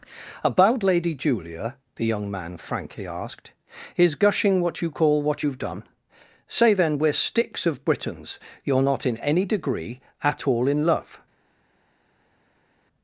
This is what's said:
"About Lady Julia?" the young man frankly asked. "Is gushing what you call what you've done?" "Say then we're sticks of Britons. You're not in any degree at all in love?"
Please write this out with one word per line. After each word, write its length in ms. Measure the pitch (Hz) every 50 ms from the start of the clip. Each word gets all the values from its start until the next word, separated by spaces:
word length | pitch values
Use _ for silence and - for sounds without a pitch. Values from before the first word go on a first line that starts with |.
| - - - - - - - - -
"About 380 | 143 113 - 185 214 262 240
Lady 320 | 196 190 180 175 156 170 156
Julia?" 640 | 131 - 156 127 95 82 82 80 82 98 123 131 _ _ _ _
the 120 | - 117
young 240 | 113 110 104 104 101
man 260 | 101 92 85 85 90
frankly 480 | 82 - - 131 101 78 - - - 98
asked. 460 | 87 85 87 101 113 - - _ - _ _ _ _ - - - - -
"Is 200 | - 175 170 147
gushing 440 | - 202 202 202 - - 202 190 185
what 220 | 175 175 165 -
you 80 | 175 165
call 320 | - - 165 151 151 151
what 240 | 147 147 143 -
you've 160 | - 147 135 131
done?" 240 | 117 92 87 101 - _ _ _ _ _ _ - - _ _ _ _
"Say 260 | _ - - 233 233
then 260 | 208 180 175 156 151 139
we're 140 | 151 156
sticks 540 | 143 - - - _ - 233 - - - -
of 180 | 170 143 - _
Britons. 540 | - - - - - 85 78 78 - - - - - - -
You're 220 | _ 143 131 131 135
not 220 | 139 139 - -
in 100 | 127 113
any 280 | - - 147 156 180 202
degree 560 | 190 226 180 - 143 113 87 80 95 123 - _ _ _ _
at 240 | - 147 139 - -
all 220 | 143 123 117 127 135
in 180 | 147 147 151
love?" 340 | 170 156 92 - - - - _ _ _ _ _ _ _ _ _ _ _ _ _ _ _ _ _ _ _ _ _ _ _ _ _ _ _ _ _ _ _ _ _ _ _ _